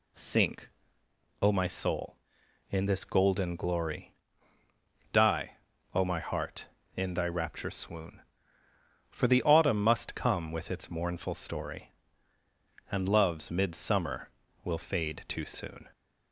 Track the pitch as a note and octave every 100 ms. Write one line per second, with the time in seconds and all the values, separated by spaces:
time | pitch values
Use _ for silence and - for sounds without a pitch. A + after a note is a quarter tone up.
0 | _ - - A#2 F#2 - - _ _ _
1 | _ _ _ _ G#2 G2 F2+ - F#2 D#2+
2 | - _ _ _ _ _ _ G2 G2 F#2+
3 | - F#2+ G2 F#2+ F2 F2 F2+ E2+ E2 D#2+
4 | - _ _ _ _ _ _ _ _ _
5 | _ G#2+ A2 D#2+ C#2 - _ _ _ F#2+
6 | F#2 E2+ - F2 D#2 - - _ _ -
7 | F#2+ F2+ F2 E2+ D#2+ - F#2 - - E2+
8 | D#2+ F2 _ _ _ _ _ _ _ _
9 | _ - B2 B2+ - D3+ D3+ G#2+ G#2 A#2
10 | - - B2 F2 E2 D#2+ - F2+ - E2+
11 | F2 F2 - E2+ - D#2 D2 D#2+ - _
12 | _ _ _ _ _ _ _ - _ G2
13 | F#2 G#2+ F#2+ E2 - F2 F#2+ - - G2+
14 | D#2+ B1+ - _ _ _ - E2 - F2+
15 | D#2+ D2 - - D2+ - E2 - - _
16 | _ _ _